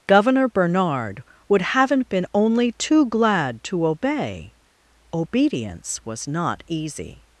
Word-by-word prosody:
Governor 260 +7 +6
Bernard 170 - -1 0.2
would 200 -1 +4
haven't 265 +5 +2
been 185 -2 -1
only 225 +4 +3
too 310 +5 +3
glad 210 - +1
to 175 -3 -2
obey, 160 - -3 0.6
obedience 165 - -2
was 115 +4 -8
not 165 +4 -4
easy. 155 -3 -8
190 Hz, 115 wpm, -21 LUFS, 155-240 Hz, 0.6 s, Governor